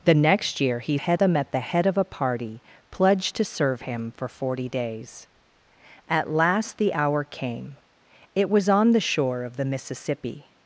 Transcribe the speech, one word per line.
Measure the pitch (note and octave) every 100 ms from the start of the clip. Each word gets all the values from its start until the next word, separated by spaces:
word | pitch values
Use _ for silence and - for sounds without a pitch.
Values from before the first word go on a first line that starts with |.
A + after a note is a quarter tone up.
The | -
next | D#3 D3+ G3+ - -
year | C3+ A#2+
he | A#2
head | C#3+ - F3
them | G3 D#3+
at | C#3
the | C3
head | A#2+ F3 F3+
of | F#3
a |
party | F#3+ - C3 A#2+ A#2 A2 _ - _
pledged | - F#3+ G3 - -
to |
serve | G#3+ - C#3 B2
him | - A#2 A2+ -
for | B2+
forty | - C3 C3 B2
days. | B2+ A#2 A2 G#2+ - - _ _ _ _ _ - - -
At | D#3+ -
last | D#3 E3 G3 G#3+ -
the | G#3
hour | E3 D3 D3
came. | C#3+ - B2+ A#2+ B2+ C3+ _ _ _ _ _ F#3+
It | G3
was | G#3 F#3+
on | G3+ A3+
the | A3+
shore | - - C3 B2
of | B2 B2+
the | C3+
Mississippi. | C3+ - C3+ - C#3+ B2 C#3+ - _